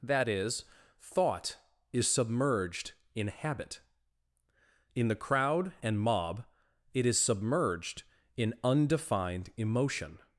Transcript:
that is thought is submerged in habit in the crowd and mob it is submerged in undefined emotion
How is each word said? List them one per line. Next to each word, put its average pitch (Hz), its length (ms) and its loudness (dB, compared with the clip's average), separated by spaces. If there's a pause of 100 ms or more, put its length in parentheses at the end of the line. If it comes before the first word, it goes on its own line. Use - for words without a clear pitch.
that 131 260 2
is 104 380 0 (320)
thought - 600 0 (360)
is 120 160 2
submerged 117 840 0 (200)
in 104 140 -2
habit - 540 -6 (1120)
in 117 120 2
the 110 80 2
crowd 147 680 0
and 107 180 0
mob 104 460 0 (480)
it 127 120 0
is 120 140 4
submerged 107 840 0 (320)
in 113 280 0
undefined 123 920 0
emotion 113 640 -2 (180)